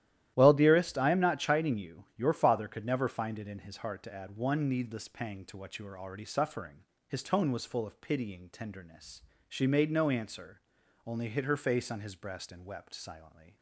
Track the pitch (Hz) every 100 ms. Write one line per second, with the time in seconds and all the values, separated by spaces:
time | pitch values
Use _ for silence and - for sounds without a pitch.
0 | _ _ _ - 139 147 156 160 175 135
1 | 135 185 180 143 - 151 160 110 87 82
2 | - - 127 160 139 110 104 113 110 127
3 | 131 - 110 107 101 101 104 98 113 95
4 | - 98 95 101 127 151 143 127 120 110
5 | - - 113 98 92 98 95 - 101 92
6 | 95 95 110 - 151 - 76 73 _ _
7 | _ 135 - 202 160 120 - 123 104 -
8 | - 147 110 90 90 - 110 98 85 80
9 | - - - _ _ - 135 143 156 160
10 | 156 123 107 - 87 87 _ _ _ _
11 | - 117 117 117 135 143 135 123 - 110
12 | 107 95 101 92 - 90 90 90 - -
13 | - 80 80 80 82 _